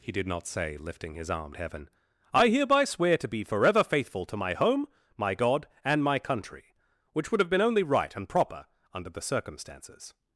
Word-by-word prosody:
He -, -, -9 dB
did 95 Hz, -2 st, -4 dB
not 85 Hz, -2 st, -5 dB
say, 80 Hz, -4 st, -5 dB
lifting 80 Hz, +1 st, -11 dB
his 80 Hz, 0 st, -11 dB
arm 80 Hz, -3 st, -5 dB
heaven, 80 Hz, -4 st, -10 dB, 0.4 s
"I 235 Hz, -, +7 dB
hereby 280 Hz, +3 st, +5 dB
swear 175 Hz, -8 st, +2 dB
to -, -, -6 dB
be 110 Hz, -3 st, -5 dB
forever 205 Hz, -, +5 dB
faithful 125 Hz, -, -2 dB
to -, -, -12 dB
my 95 Hz, -4 st, -3 dB
home, 275 Hz, +6 st, +2 dB, 0.3 s
my 100 Hz, -4 st, -1 dB
God, 125 Hz, +7 st, +1 dB, 0.2 s
and 150 Hz, +1 st, +2 dB
my 140 Hz, -2 st, +2 dB
country!" 130 Hz, -5 st, -7 dB, 0.4 s
which 155 Hz, -, -4 dB
would 225 Hz, -3 st, +2 dB
have 185 Hz, -, +2 dB
been 185 Hz, +1 st, +3 dB
only 220 Hz, -2 st, +4 dB
right 140 Hz, -6 st, 0 dB
and 100 Hz, -2 st, -9 dB
proper -, -, -1 dB, 0.3 s
under -, -, -10 dB
the -, -, -12 dB
circumstances. -, -, -8 dB
125 Hz, 195 wpm, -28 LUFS, -, 0.4 s, I